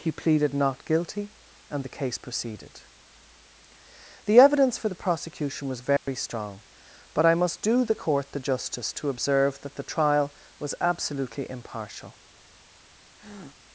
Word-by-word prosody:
He 160 - -1
pleaded 150 -3 +1
not 135 -2 0
guilty, 175 +6 -2 0.4
and 145 -2 -5
the 130 - -11
case 130 -4 -3
proceeded. 115 -4 -8 1.4
The 215 +3 +6
evidence 270 -2 +8
for 215 - -2
the 185 -3 -10
prosecution 155 -5 -3
was 130 -2 -5
very 135 +1 0
strong; 105 -4 -6 0.5
but 160 - +3
I 165 0 +8
must 175 0 0
do 240 +4 +4
the 220 -2 +1
court 140 -6 -1
the 145 - -5
justice 130 -2 -2
to 145 - -4
observe 140 +1 +1
that 140 0 -11
the 140 - -7
trial 145 -2 +2 0.2
was 145 -1 -4
absolutely 140 -7 -2
impartial. 125 -2 -11
145 Hz, 140 wpm, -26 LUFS, 135-170 Hz, 1.4 s, evidence